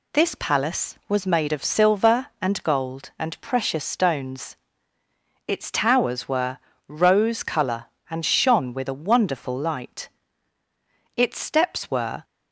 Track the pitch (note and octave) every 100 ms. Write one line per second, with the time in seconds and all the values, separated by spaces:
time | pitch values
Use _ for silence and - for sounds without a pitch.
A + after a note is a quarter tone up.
0 | _ - E4 - - C#3+ C#3+ - - -
1 | _ G#3 F#3+ E3+ D3+ D3+ - - G#3+ G3+
2 | A3+ A#3+ C4 _ F#3 G3 - C#3 C3 C3+
3 | - _ D#3+ - - B3 - D#3 - -
4 | F#3 D3+ C3 C3 - - _ _ _ _
5 | _ _ _ _ - G3+ - - A3 C4
6 | C3+ B2 - B2+ B2+ C3 _ _ - D3+
7 | F3+ G3 A3+ A#3 - - C3 A#2 - _
8 | _ E3 D#3+ - C4 A3 B2+ B2 C3+ C3+
9 | E3 A#3+ G3+ C#3 - B2+ D#3 C#3 B2 -
10 | - _ _ _ _ _ _ _ _ _
11 | _ - A#3+ - - D4+ - - - B2+
12 | A#2 C3+ - _ _